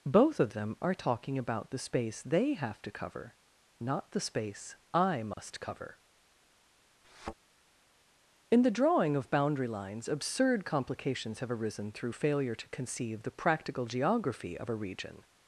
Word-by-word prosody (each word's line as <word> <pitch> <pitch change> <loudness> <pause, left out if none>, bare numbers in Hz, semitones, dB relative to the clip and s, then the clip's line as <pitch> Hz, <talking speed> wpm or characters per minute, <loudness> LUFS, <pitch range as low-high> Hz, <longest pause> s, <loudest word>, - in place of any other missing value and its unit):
Both 250 - +7
of 115 - +4
them 105 +1 -5
are 180 +3 +2
talking 135 -2 -1
about 120 -5 -3
the 135 - -5
space 115 -3 -2
they 245 - +3
have - - -5
to - - -9
cover, - - -10 0.4
not - - -3
the 210 - -1
space 105 - -4 0.2
I 180 -4 +4
must 105 -1 -8
cover. - - -10 2.5
In 235 +2 +9
the 255 - +6
drawing 245 - +5
of 140 -3 -2
boundary 145 -4 +3
lines 105 +1 -7
absurd 235 - +2
complications 130 -5 -2
have 125 -1 -3
arisen 105 -2 -4
through 120 +1 -5
failure 140 -3 +1
to - - -10
conceive 115 -4 -5
the - - -4
practical 160 -6 +1
geography 125 - 0
of 130 -2 -7
a - - 0
region. 105 -3 -8
130 Hz, 145 wpm, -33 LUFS, 110-165 Hz, 2.5 s, In